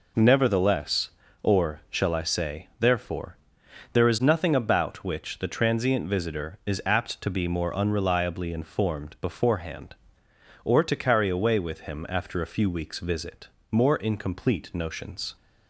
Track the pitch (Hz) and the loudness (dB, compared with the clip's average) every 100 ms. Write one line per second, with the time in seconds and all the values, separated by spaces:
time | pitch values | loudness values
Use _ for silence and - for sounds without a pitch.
0 | _ - 110 135 127 95 95 85 73 - | _ 4 6 6 4 4 4 2 -2 -6
1 | - _ _ _ - 98 82 76 _ - | -6 _ _ _ 2 4 2 -4 _ -2
2 | 90 82 80 - 78 76 - _ 117 120 | 0 0 -2 -4 -4 -6 -14 _ 2 2
3 | - 76 - - _ _ _ - - 120 | -2 -8 -8 -14 _ _ _ -20 -2 4
4 | 117 110 131 160 175 139 110 92 80 - | 4 6 4 4 2 2 2 2 2 -4
5 | 95 78 - - 90 - 113 113 127 131 | -6 -6 -8 -8 -6 0 2 2 0 0
6 | 80 98 82 76 76 92 - 95 - 107 | 0 -2 -2 -6 -8 -8 -4 -4 0 -2
7 | - - 104 92 87 87 87 - 104 104 | -2 -6 -4 -2 -2 0 -2 0 0 0
8 | 95 87 87 85 87 82 78 - 95 76 | 0 0 0 -4 -6 -6 -8 -6 -4 -4
9 | 73 - 90 - 120 98 82 67 - - | -10 -8 -8 -2 0 0 -4 -14 -16 -20
10 | - _ _ _ - - - 127 175 139 | -20 _ _ _ -20 -10 2 2 2 -2
11 | 135 113 98 90 113 110 85 76 - 76 | 2 2 2 0 0 0 -2 -8 -8 -10
12 | 80 90 - 87 82 - 101 85 78 - | -4 -4 -2 -4 -4 0 0 -2 -8 -8
13 | 85 82 82 - - _ _ 110 131 151 | -4 -4 -6 -14 -20 _ _ 2 2 2
14 | 110 104 98 85 - 98 - 87 82 - | -2 -2 -4 -2 0 -2 -4 -4 -4 -6
15 | - 90 - - _ _ | -12 -12 -12 -14 _ _